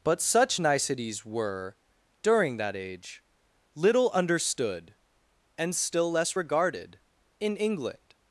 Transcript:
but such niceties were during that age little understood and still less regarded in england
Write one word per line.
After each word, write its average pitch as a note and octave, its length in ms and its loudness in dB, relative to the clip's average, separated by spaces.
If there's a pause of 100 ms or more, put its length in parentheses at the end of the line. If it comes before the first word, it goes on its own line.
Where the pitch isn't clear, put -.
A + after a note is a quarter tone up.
but E3 180 2
such B3 380 4
niceties C3 680 0
were G2+ 500 -4 (460)
during G3+ 340 2
that G#2 200 -4
age F#2 460 -10 (520)
little A3+ 380 4
understood C3+ 840 -2 (600)
and E3 180 -4
still E3+ 340 0
less E3 280 0
regarded D3 640 -2 (400)
in G#3 180 -2
england F#3+ 600 -4 (140)